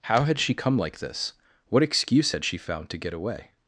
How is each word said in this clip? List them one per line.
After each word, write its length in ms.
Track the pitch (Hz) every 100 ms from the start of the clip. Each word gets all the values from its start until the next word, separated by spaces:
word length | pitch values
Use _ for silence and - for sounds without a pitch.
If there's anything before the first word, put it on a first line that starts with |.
How 180 | - 117
had 160 | 147 151
she 140 | -
come 240 | - 135 131
like 200 | 80 -
this? 340 | 65 - - _ _ _ _
what 140 | 156
excuse 500 | 151 - - 131 151
had 140 | 78
she 120 | - 87
found 320 | - 80 78
to 80 | 80
get 160 | 87
away? 360 | 82 101 104 - _